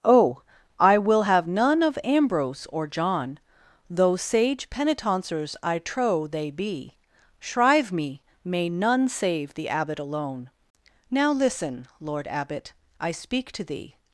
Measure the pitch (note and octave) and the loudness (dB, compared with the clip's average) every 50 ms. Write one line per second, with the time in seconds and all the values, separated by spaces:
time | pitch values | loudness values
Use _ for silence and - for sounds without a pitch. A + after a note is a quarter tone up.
0 | - A3+ B3 B3 G3 B2+ B2+ - _ _ _ _ _ _ _ - - F#3+ G3+ G#3 | 6 8 8 8 8 4 0 -4 _ _ _ _ _ _ _ 4 6 6 6 6
1 | G3+ G#3+ A3 G#3+ G#3 G3+ F#3+ F3+ E3 E3 F3+ G#3 A#3 C#4 D#4 E4 E4 D#4 C4+ - | 4 4 2 4 4 4 2 2 2 0 0 2 2 2 4 4 2 2 0 -2
2 | - B3 C#4+ D#4 - A#3+ F#3+ D#3 C#3 B2+ C#3 - - - - D#3+ D#3 D3 - E3 | -2 0 2 2 2 2 2 0 0 -2 -4 -10 -14 -8 -6 -6 -6 -4 -4 -2
3 | E3 F#3 F#3 D#3+ B2+ B2+ C#3+ - _ _ _ _ _ _ _ _ _ _ F3 F3 | -2 0 0 -2 -4 -6 -10 -14 _ _ _ _ _ _ _ _ _ _ 2 4
4 | F#3 F#3 F3+ F#3 - - - A3 A3+ C4 C#4 B3+ - _ - A#3+ C#4+ D4+ D4+ - | 4 4 4 0 -2 0 2 2 2 2 0 -4 -8 _ -6 -2 0 0 0 0
5 | - A3 F#3+ F#3 F#3 - E3+ D#3 D3+ D3 - - - E3+ E3+ E3+ E3 - - C4 | 0 -2 -2 -2 -2 -4 -4 -4 -4 -6 -10 -6 -4 -4 -4 -4 -4 -6 -4 -2
6 | B3 A#3 F#3 D#3+ D#3 D3+ D#3 D#3 D3+ D3 C#3+ D3+ G3 G#3+ F#3+ C3+ - B2 _ _ | 0 0 0 0 -2 -4 -6 -6 -6 -6 -6 -6 -6 -6 -6 -8 -10 -14 _ _
7 | _ _ _ _ _ _ _ _ - - - B3 A#3+ C4 D4 D#4 C4 G3 F#3 E3 | _ _ _ _ _ _ _ _ -16 -6 0 2 4 4 4 4 2 0 -4 -4
8 | D3+ C#3 C3+ - _ _ _ _ _ F3+ F3+ F3 F3 E3+ F3 F3 G3+ A3+ B3 B3+ | -4 -4 -8 -12 _ _ _ _ _ -4 -2 -2 -2 -2 -2 0 0 2 2 2
9 | C4 B3+ - - G#3+ F#3 E3+ D#3 C#3+ C#3+ - - D#3 - A#2 D#3 D#3 D3 D3+ D3+ | 2 0 0 -2 0 0 0 -2 -4 -6 -8 -8 -6 -4 -2 -2 -2 -4 -6 -8
10 | D3 C#3+ D3 D3+ D3 C#3 C3+ B2+ B2 B2+ _ _ _ _ _ _ _ _ _ _ | -6 -6 -6 -6 -4 -6 -8 -10 -12 -16 _ _ _ _ _ _ _ _ _ _
11 | _ _ B3+ C4+ C#4+ D4 D4 C4+ C4+ B3 - - F3+ C#3+ B2+ B2 B2+ - _ _ | _ _ 0 2 2 2 2 2 2 0 0 -2 -6 -6 -6 -10 -14 -18 _ _
12 | D#3 D3+ D3 D3 C#3+ - - D3 C#3+ - D3+ C#3 _ - _ _ _ _ _ _ | -8 -6 -6 -6 -6 -4 -4 -6 -4 -4 -8 -10 _ -12 _ _ _ _ _ _
13 | D#3 E3+ D#3+ - - _ B3+ C4 B3 - - - F#3 - D3 - - - _ _ | -6 -6 -6 -8 -8 _ -4 -4 -4 -6 -10 -12 -8 -8 -8 -10 -10 -14 _ _
14 | _ _ | _ _